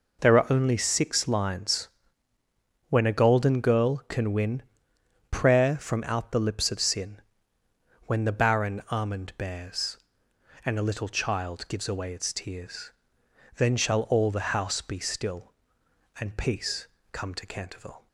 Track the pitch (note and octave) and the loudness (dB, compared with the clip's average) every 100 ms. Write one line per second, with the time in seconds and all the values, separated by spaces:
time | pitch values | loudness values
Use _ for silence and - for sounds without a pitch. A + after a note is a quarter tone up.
0 | _ _ B2 A#2 - C3+ C3 A#2 - - | _ _ 8 8 6 2 2 2 0 0
1 | - - - A2 G2 F2+ - - - _ | 0 -2 0 0 0 -2 -2 -4 -4 _
2 | _ _ _ _ _ _ _ _ _ C3 | _ _ _ _ _ _ _ _ _ 2
3 | A2+ G#2 A#2 B2 C3+ C3 A#2+ A#2 A#2+ C#3 | 2 4 6 6 4 2 4 4 2 -2
4 | _ - A2 G#2 G#2+ B2+ - _ _ _ | _ -4 0 0 0 -4 -10 _ _ _
5 | _ _ _ - C3+ B2+ C3 D3 - A2+ | _ _ _ 2 6 6 4 0 -4 -4
6 | - A#2 - A#2+ G#2+ G#2+ - G#2 - - | -2 -4 -2 0 0 -2 -4 -2 -2 -2
7 | G2 G2+ _ _ _ _ _ _ _ _ | -8 -14 _ _ _ _ _ _ _ _
8 | - A2+ A2 G#2+ A2+ A2 G#2 G2 - A2+ | -2 0 0 2 2 4 0 -6 -6 -4
9 | G#2 G2 F#2 - F#2+ F2+ F2+ - - - | -4 -6 -8 -8 -8 -8 -10 -6 -8 -8
10 | _ _ _ _ _ - - G#2+ G#2+ G#2 | _ _ _ _ _ -8 -4 -2 -2 -2
11 | G2+ - - G2 F2+ E2+ - G#2 - F#2+ | -4 -4 -2 -2 -4 -10 -8 -6 -4 -4
12 | F#2 F2 - - - F2+ F2+ - - _ | -6 -6 -6 -6 -8 -10 -10 -14 -16 _
13 | _ _ _ _ - - A#2+ B2 - A2 | _ _ _ _ -20 0 2 2 2 0
14 | A2 A#2 A2 G2+ - A2 F#2 - - F#2+ | 2 2 2 0 -2 -2 -2 -6 -6 -8
15 | - - G#2+ F2+ - _ _ _ _ _ | -6 -6 -6 -8 -14 _ _ _ _ _
16 | _ - G#2 - - G#2+ - - - _ | _ -10 -8 -2 -2 -2 -4 -6 -10 _
17 | _ - F#2+ F#2 - - F2 - - - | _ -10 -8 -8 -10 -10 -10 -14 -18 -18
18 | _ | _